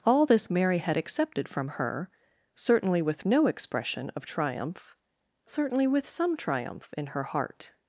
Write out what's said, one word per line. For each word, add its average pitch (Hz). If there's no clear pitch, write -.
All 277
this 226
Mary 180
had 165
accepted 160
from 139
her, 131
certainly 185
with 151
no 269
expression -
of 139
triumph, 143
certainly 269
with 277
some 339
triumph 123
in 143
her 139
heart. -